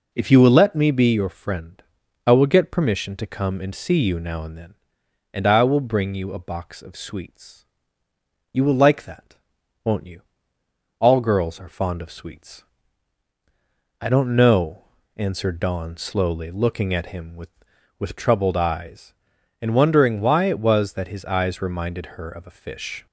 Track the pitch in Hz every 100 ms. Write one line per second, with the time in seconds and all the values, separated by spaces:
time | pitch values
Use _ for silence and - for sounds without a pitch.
0 | _ - - 131 127 123 185 156 151 127
1 | 120 113 95 - - 90 82 - _ _
2 | _ _ - 127 139 185 - - 143 98
3 | - 98 107 - 95 95 95 - - 175
4 | 107 85 85 82 80 80 85 _ _ _
5 | _ _ _ - 104 107 127 147 127 107
6 | 98 98 95 101 90 90 - - - -
7 | - 101 82 _ - - _ _ _ _
8 | _ _ _ _ _ 127 139 131 139 151
9 | - - _ _ _ _ _ _ 113 104
10 | 90 82 _ _ _ _ _ _ _ _
11 | 117 131 113 98 82 - 87 - 92 87
12 | 85 - 82 - - - _ _ _ _
13 | _ _ _ _ _ _ _ _ _ _
14 | 117 131 123 120 123 101 80 - _ _
15 | _ - 101 92 98 85 92 87 82 85
16 | - 104 87 82 82 95 117 - 95 90
17 | - 92 82 85 82 _ _ _ _ _
18 | 101 - - 107 95 90 85 82 85 -
19 | - _ _ _ _ _ 113 117 151 156
20 | 127 107 110 156 196 110 110 107 101 -
21 | 92 101 - 92 92 92 92 87 87 87
22 | - - 80 - 85 _ - 65 - -
23 | _